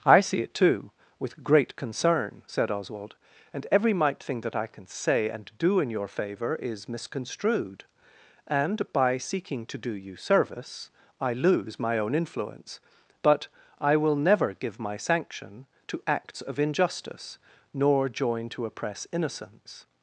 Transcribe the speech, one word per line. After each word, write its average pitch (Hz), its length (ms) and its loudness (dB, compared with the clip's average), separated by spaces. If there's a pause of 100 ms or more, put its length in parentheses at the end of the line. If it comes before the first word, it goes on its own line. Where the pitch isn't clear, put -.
"I 151 140 10
see - 220 0
it - 140 -6
too, 147 340 4 (300)
with 135 240 -8
great 139 320 4
concern," 113 720 0
said 113 240 0
Oswald; 101 440 -8 (380)
"and 143 180 -8
every 208 220 4
mite 151 300 0
thing 123 180 -4
that 117 140 -6
I 113 100 -2
can 95 220 -18
say 120 420 0
and 110 300 -8
do 190 200 4
in 135 120 0
your 101 160 -2
favour 107 480 -4
is 113 340 -8
misconstrued; 120 960 -6 (640)
and, 147 340 0 (120)
by 131 260 4
seeking 135 480 -6
to - 120 -10
do 117 140 -6
you 98 240 -8
service, 127 760 0 (300)
I 127 140 -2
lose 127 460 2
my 117 200 2
own 107 160 0
influence. 110 640 -6 (440)
But 147 260 4 (320)
I 147 160 4
will 151 180 4
never 147 380 4
give 104 260 -6
my 104 160 -6
sanction 117 720 -4 (240)
to - 180 -6
acts - 340 -4
of 131 180 -6
injustice, - 800 -2 (360)
nor 139 340 2
join 117 440 -2
to 120 140 -6
oppress 107 460 -8
innocence. - 760 -6 (180)